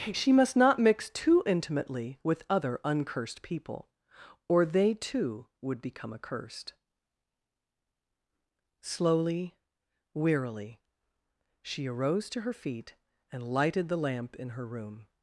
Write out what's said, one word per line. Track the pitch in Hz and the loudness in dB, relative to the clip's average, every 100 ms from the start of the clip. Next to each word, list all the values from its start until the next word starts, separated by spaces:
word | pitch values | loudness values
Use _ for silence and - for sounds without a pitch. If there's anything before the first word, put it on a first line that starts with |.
| - | -6
She | 190 269 | 0 6
must | 262 262 | 6 6
not | 247 254 262 | 6 6 6
mix | 226 220 - | 4 4 -2
too | - - 349 | -2 4 4
intimately | - 175 - 143 - 127 117 139 | 6 0 0 -4 -2 -6 -8 -6
with | 160 160 - | -2 -2 0
other | 190 135 123 | 0 0 -4
uncursed | 147 151 139 - 113 - | -2 -2 -2 -6 -8 -12
people, | - 160 - - - _ _ - - - - | -8 -8 -6 -12 -14 _ _ -20 -20 -20 2
or | 175 | 4
they, | 170 180 208 | 4 4 2
too, | 220 - 262 147 107 - _ | 2 -4 -2 -2 -4 -12 _
would | 131 120 | -6 -6
become | 123 - 117 | -8 -10 -12
accursed. | 110 - 120 113 - - _ _ _ _ _ _ _ _ _ _ _ _ _ _ _ _ _ _ _ _ _ | -12 -10 -10 -10 -16 -18 _ _ _ _ _ _ _ _ _ _ _ _ _ _ _ _ _ _ _ _ _
Slowly, | - - 170 165 165 170 180 _ _ _ _ _ _ | -12 0 2 2 0 -4 -8 _ _ _ _ _ _
wearily, | 151 160 147 127 107 104 117 _ _ _ _ _ _ _ _ | -2 2 2 -2 -8 -12 -16 _ _ _ _ _ _ _ _
she | - - | -12 -8
arose | 131 120 135 190 - | -6 0 0 0 -2
to | 247 | -6
her | 220 | -6
feet | 233 147 117 - _ _ _ _ | -6 -6 -8 -12 _ _ _ _
and | 131 | -10
lighted | 120 127 151 190 170 | -2 2 2 0 -2
the | 175 | -2
lamp | 147 127 120 - | -2 -2 -8 -10
in | 123 | -10
her | 117 | -10
room. | 120 117 107 107 107 _ | -10 -10 -10 -14 -20 _